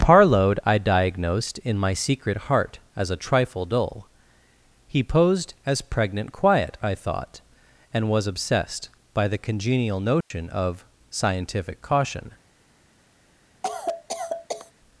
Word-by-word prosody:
Parload 160 - +8
I 105 0 +5
diagnosed 95 +1 +1
in 115 -4 -1
my 95 -1 +1
secret 115 -1 -1
heart - - +1 0.2
as 95 -2 -2
a 90 - -1
trifle 125 - +1
dull; - - -2 0.8
he 140 - +1
posed 170 +6 +3
as 140 -2 +1
pregnant 105 -2 -2
quiet, 195 -1 +3
I 100 -3 -1
thought, - - -7 0.5
and 110 -1 0
was 110 -1 +1
obsessed 90 -4 -2 0.2
by 105 -1 +2
the 105 0 -2
congenial 110 -1 -1
notion 100 - -1
of 90 -1 -4 0.2
"scientific 90 -2 -3
caution." 140 -2 -1
105 Hz, 110 wpm, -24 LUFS, 95-130 Hz, 0.8 s, Parload